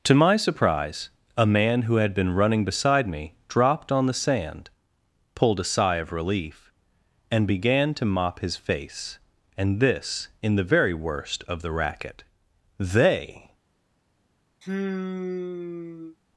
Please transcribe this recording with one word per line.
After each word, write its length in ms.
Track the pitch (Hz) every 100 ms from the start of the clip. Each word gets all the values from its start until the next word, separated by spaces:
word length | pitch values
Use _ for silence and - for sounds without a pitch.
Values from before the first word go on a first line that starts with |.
To 100 | -
my 200 | 139 165
surprise 720 | 214 185 - 101 76 76 - - _ _ -
a 80 |
man 380 | 107 104 110 120
who 120 | 113
had 180 | 113 107
been 200 | 98 92
running 320 | 90 104 110
beside 420 | 95 - 143 139 113
me 280 | 76 80 _ _
dropped 440 | 117 127 156 -
on 160 | 135 131
the 60 |
sand, 560 | 127 - 127 78 78 - _ _ _ _ _ _
pulled 240 | - 123 95
a 40 |
sigh 340 | 90 - 98 85
of 140 | 80
relief, 600 | 82 85 101 78 - _ _ _ _ _ _ _
and 180 | 113 101
began 460 | 98 117 135 147
to 120 | 151
mop 340 | 107 92 90 -
his 160 | 92
face 640 | - - 80 73 - - - _ _ _ -
and 220 | 98 98
this 500 | 131 80 - - - _
in 140 | 110
the 80 | 101
very 300 | 90 170 120
worst 500 | 82 80 73 - - -
of 140 | 85
the 100 | 82
racket. 520 | 80 73 - - - - _ _ _ _ -
'They 720 | 92 101 175 113 71 - - _ _ _ _ _ _ _ _ _ _ _ 185 190 196 190 185 185 185 185 180 180 175 170 170 165 165 160 _